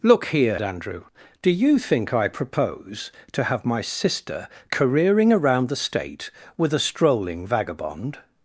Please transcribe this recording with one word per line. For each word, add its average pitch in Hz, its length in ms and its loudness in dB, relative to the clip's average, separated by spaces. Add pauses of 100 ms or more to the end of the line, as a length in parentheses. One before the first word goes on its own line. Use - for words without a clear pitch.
"Look 233 220 6
here, 120 340 2
Andrew, 92 440 -6 (380)
"do 185 100 4
you 262 260 4
think 117 340 0
I 110 160 2
propose 107 840 -4 (200)
to 131 120 -2
have 123 200 -2
my 117 160 0
sister - 680 -6 (220)
careering 190 640 2
around 131 360 2
the 135 80 -4
State - 540 -6 (260)
with 160 160 0
a 147 60 0
strolling 95 680 0
vagabond? 98 720 -6 (260)